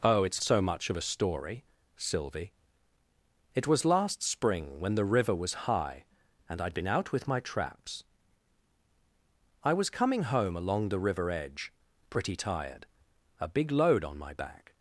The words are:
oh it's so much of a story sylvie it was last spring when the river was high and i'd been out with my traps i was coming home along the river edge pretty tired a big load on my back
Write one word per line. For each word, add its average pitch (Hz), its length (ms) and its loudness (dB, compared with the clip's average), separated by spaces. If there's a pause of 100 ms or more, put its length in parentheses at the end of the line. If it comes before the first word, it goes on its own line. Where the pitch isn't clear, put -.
oh 110 200 6
it's - 180 -2
so 107 200 4
much 90 280 -2
of 92 60 0
a 82 60 -4
story 90 640 -4 (320)
sylvie 80 560 -6 (1000)
it 131 120 0
was 147 180 4
last 185 380 2
spring 78 580 -2
when 101 140 0
the 107 100 4
river 113 300 4
was 87 200 -2
high 76 500 -2 (440)
and 85 120 -6
i'd 87 140 -4
been 87 120 -2
out 131 260 0
with 135 140 -2
my 131 140 0
traps - 640 -6 (1600)
i 151 100 4
was 190 160 0
coming 247 340 0
home 110 320 0
along 98 340 0
the 98 100 0
river 90 300 0
edge 71 420 -6 (380)
pretty 98 260 -2
tired 76 500 -6 (540)
a - 80 -4
big 147 240 -2
load 143 320 4
on 73 140 -8
my 71 160 -10
back - 280 -10 (180)